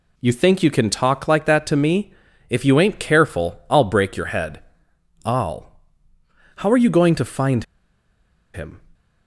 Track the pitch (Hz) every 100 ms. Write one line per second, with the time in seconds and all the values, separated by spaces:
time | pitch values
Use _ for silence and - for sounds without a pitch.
0 | _ _ 123 120 180 190 156 - 110 -
1 | 127 139 - 156 151 151 151 147 151 185
2 | 202 _ _ _ _ 123 139 135 202 -
3 | - 156 156 87 85 - _ 147 107 104
4 | 98 - 82 101 80 73 - _ _ _
5 | _ _ 107 127 92 - - _ _ _
6 | _ _ _ _ _ - 196 254 240 170
7 | 175 160 127 - 135 123 - _ _ _
8 | _ _ _ _ _ - 78 82 _ _
9 | _ _